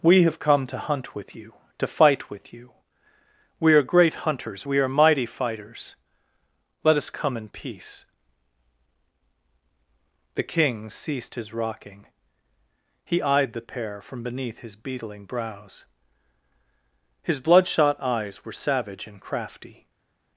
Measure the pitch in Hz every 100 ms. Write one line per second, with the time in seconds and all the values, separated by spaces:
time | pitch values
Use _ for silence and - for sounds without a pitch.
0 | 165 185 170 - 151 143 127 - - 143
1 | - 104 - - 104 - _ - 131 -
2 | 151 139 - 104 - 117 123 _ _ _
3 | _ _ _ _ _ _ 160 151 131 180
4 | 170 - 160 135 117 98 135 139 131 139
5 | 156 147 117 - 120 110 104 113 - -
6 | _ _ _ _ _ _ _ _ 156 147
7 | - - 143 120 107 - 135 98 - -
8 | - _ _ _ _ _ _ _ _ _
9 | _ _ _ _ _ _ _ _ _ _
10 | _ _ _ - - 170 147 110 107 -
11 | - 139 - - 107 113 110 107 104 98
12 | 101 _ _ _ _ _ _ _ _ _
13 | _ 175 147 143 131 113 - 127 110 101
14 | - 127 120 127 127 110 117 101 135 127
15 | 113 104 98 127 113 101 104 - - _
16 | _ _ _ _ _ _ _ _ _ _
17 | _ _ - 139 139 180 175 - 147 143
18 | 127 117 104 101 113 - - 135 107 98
19 | - 101 - 131 110 - 120 110 _ _
20 | _ _ _